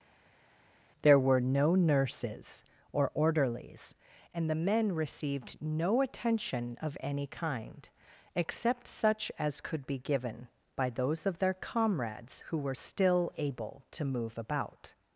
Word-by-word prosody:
There 145 Hz, -2 st, +10 dB
were 130 Hz, -1 st, +5 dB
no 140 Hz, +6 st, +4 dB
nurses 145 Hz, -8 st, +1 dB, 0.3 s
or 145 Hz, -2 st, +2 dB
orderlies, 150 Hz, -6 st, 0 dB, 0.4 s
and 165 Hz, -2 st, -1 dB
the 155 Hz, -, +1 dB
men 205 Hz, +5 st, +2 dB
received 145 Hz, -4 st, -3 dB
no 165 Hz, -, +2 dB
attention 215 Hz, -, -1 dB
of 155 Hz, -2 st, -4 dB
any 140 Hz, 0 st, -3 dB
kind, 135 Hz, -6 st, -6 dB, 0.5 s
except 240 Hz, +8 st, 0 dB
such 215 Hz, 0 st, +1 dB
as 150 Hz, -1 st, 0 dB
could 150 Hz, -4 st, -5 dB
be 140 Hz, -1 st, -3 dB
given 125 Hz, -3 st, -3 dB, 0.3 s
by 130 Hz, -1 st, +1 dB
those 135 Hz, +8 st, -1 dB
of 185 Hz, -4 st, 0 dB
their 185 Hz, -1 st, +2 dB
comrades 145 Hz, -, -2 dB
who 160 Hz, -, -1 dB
were 140 Hz, -2 st, -2 dB
still 180 Hz, +5 st, +2 dB
able 135 Hz, -2 st, -5 dB
to 150 Hz, -, -3 dB
move 115 Hz, -4 st, -3 dB
about. 110 Hz, -2 st, -5 dB
145 Hz, 130 wpm, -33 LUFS, 130-175 Hz, 0.5 s, There